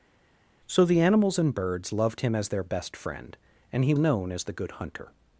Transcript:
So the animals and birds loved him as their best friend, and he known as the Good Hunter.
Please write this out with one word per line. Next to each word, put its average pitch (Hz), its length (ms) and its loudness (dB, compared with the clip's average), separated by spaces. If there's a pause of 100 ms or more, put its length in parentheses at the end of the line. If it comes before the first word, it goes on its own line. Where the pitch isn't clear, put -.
(680)
So 185 180 4
the 170 160 4
animals 196 360 4
and 156 160 2
birds 92 400 -4
loved 107 280 0
him 117 140 0
as 107 140 -2
their 98 140 -2
best 90 320 -6
friend, 62 420 -10 (340)
and 131 140 0
he 147 120 2
known 110 340 0
as 87 120 -6
the - 80 -8
Good 87 200 -8
Hunter. - 400 -12 (280)